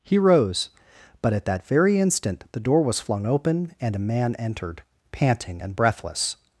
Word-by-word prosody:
He 195 - +2
rose 160 - +4 0.5
but 115 - +2
at 105 -3 -3
that 95 -1 -3
very 185 - +4
instant 180 - 0
the - - -7
door 135 +8 +4
was 120 -7 0
flung 105 -2 -4
open 165 +7 -1
and 115 -5 -3
a - - -4
man 120 +3 -1
entered, 100 -7 -8 0.3
panting 105 -10 -1
and 95 +2 -10
breathless. 115 -1 0
115 Hz, 175 wpm, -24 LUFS, 100-160 Hz, 0.5 s, rose